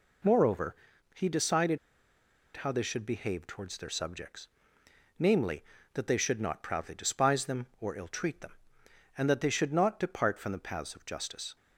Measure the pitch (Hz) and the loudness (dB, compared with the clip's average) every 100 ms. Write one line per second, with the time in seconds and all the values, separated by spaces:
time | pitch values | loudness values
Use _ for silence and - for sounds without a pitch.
0 | _ _ 196 233 135 92 76 - _ _ | _ _ 4 6 6 4 -4 -6 _ _
1 | _ - 185 156 - 160 170 156 _ _ | _ -4 -2 0 2 2 2 0 _ _
2 | _ _ _ _ _ - 139 123 110 123 | _ _ _ _ _ -8 -2 -2 -2 -4
3 | 110 113 110 90 - - 95 - 85 - | -4 -4 -2 -4 -6 -12 -10 -10 -8 -6
4 | 82 82 73 - - _ _ _ _ _ | -6 -6 -14 -16 -20 _ _ _ _ _
5 | _ _ 175 214 95 76 - - _ - | _ _ 4 4 2 -4 -8 -20 _ -8
6 | - 120 - 113 95 73 - 82 - 78 | 0 2 2 0 -2 -4 -4 -4 -4 -4
7 | - - 135 139 - 127 123 _ 104 85 | -4 4 4 4 0 -6 -6 _ -6 -6
8 | 85 - 160 - - - _ _ _ - | -8 -4 -4 -4 -16 -18 _ _ _ -20
9 | _ - 139 135 147 - 143 156 202 - | _ -2 2 4 2 2 2 4 2 2
10 | - - 110 - 107 95 - 87 73 - | -6 2 0 0 -6 -6 -6 -8 -8 -12
11 | - 76 - - - - _ | -12 -8 -8 -10 -12 -14 _